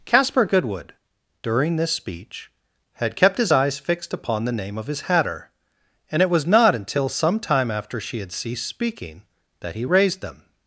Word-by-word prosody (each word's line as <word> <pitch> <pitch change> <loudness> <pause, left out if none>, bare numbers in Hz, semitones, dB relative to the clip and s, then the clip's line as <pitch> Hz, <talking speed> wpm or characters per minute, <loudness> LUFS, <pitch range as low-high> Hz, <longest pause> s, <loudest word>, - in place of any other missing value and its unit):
Caspar 255 0 +4
Goodwood, 170 - -1 0.5
during 130 +9 0
this 165 +1 0
speech, 90 - -7 0.4
had 115 -1 -4
kept 195 +6 +5
his 225 -10 +3
eyes 140 -1 +3
fixed 175 +4 -4
upon 110 -2 -3
the 125 - -2
name 100 -2 -6
of 110 - -7
his 150 -1 -4
hatter, 175 -4 0 0.6
and 155 +4 +2
it 185 - +4
was 170 -4 +2
not 220 +2 +6
until 125 +6 -2
some 165 +10 0
time 135 - +1
after 105 +2 -5
she 115 - -6
had 95 -3 -9
ceased 120 +2 -5
speaking 100 - -6 0.4
that - - -8
he 120 +3 -4
raised 190 +5 +3
them. - - -11
140 Hz, 180 wpm, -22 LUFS, 110-180 Hz, 0.6 s, not